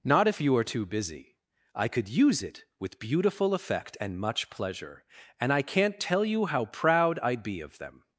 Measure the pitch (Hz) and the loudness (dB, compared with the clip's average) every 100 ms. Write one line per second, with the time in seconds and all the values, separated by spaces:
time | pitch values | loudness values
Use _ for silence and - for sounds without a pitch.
0 | 131 143 214 202 147 123 113 123 95 107 | 4 4 4 2 2 4 2 -4 -4 -4
1 | 90 73 - _ _ _ _ - 107 127 | -4 -10 -18 _ _ _ _ -4 -2 -2
2 | 101 143 285 160 90 - _ _ 95 - | -2 4 4 4 -4 -12 _ _ -8 -8
3 | 110 160 196 - 196 190 - 90 - - | -2 2 2 2 0 0 -2 -4 -4 -8
4 | 101 92 107 110 - - 95 92 76 71 | -6 -2 -2 -2 -6 -6 -6 -6 -12 -16
5 | _ - - _ 123 143 139 190 202 202 | _ -20 -20 _ 0 0 2 2 2 -2
6 | - 180 214 220 190 139 107 - 160 165 | -2 0 2 0 0 -2 -2 0 4 4
7 | 170 165 120 123 104 92 76 - 71 65 | 4 0 -2 -2 -6 -8 -10 -12 -16 -16
8 | _ | _